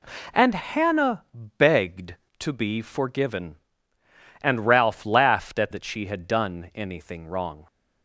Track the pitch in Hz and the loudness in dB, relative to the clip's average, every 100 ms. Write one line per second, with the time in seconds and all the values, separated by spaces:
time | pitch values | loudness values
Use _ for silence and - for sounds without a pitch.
0 | - - - - 254 196 - 294 330 311 | -16 -16 -2 2 4 2 -6 0 2 2
1 | 269 208 _ 120 110 _ 147 143 92 92 | 0 -2 _ -18 -18 _ 6 6 0 -8
2 | 87 - _ _ - 123 107 110 110 - | -16 -18 _ _ -8 -4 -2 -2 -6 -6
3 | 135 135 135 98 85 76 _ _ _ _ | -4 -2 -2 -2 -8 -14 _ _ _ _
4 | _ _ - - 147 120 110 123 117 - | _ _ -20 -4 -2 0 4 6 4 0
5 | 107 113 135 107 - - 107 95 - 110 | 2 4 6 2 -2 -4 -2 -4 -8 -8
6 | 98 101 87 113 101 87 87 - 95 85 | -6 -8 -2 -2 -2 -6 -12 -10 -10 -10
7 | - 85 80 92 87 76 78 _ _ _ | -12 -14 -8 -6 -6 -10 -20 _ _ _